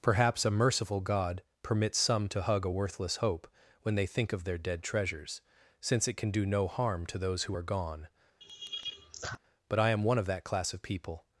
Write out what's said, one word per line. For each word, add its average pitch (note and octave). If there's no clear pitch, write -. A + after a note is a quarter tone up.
"Perhaps A#2+
a A2
merciful G#2+
God F#2+
permits G#2+
some G#2+
to G2
hug G2
a F#2
worthless F#2+
hope F#2+
when G#2+
they G2
think A2+
of F2+
their F2
dead E2+
treasures, E2+
since -
it A#2
can A2
do G2+
no G2
harm F#2+
to -
those F#2
who G2+
are F2+
gone; E2
but G#2
I A2
am G#2
one A#2+
of G2+
that F#2
class F#2
of F#2+
people. E2+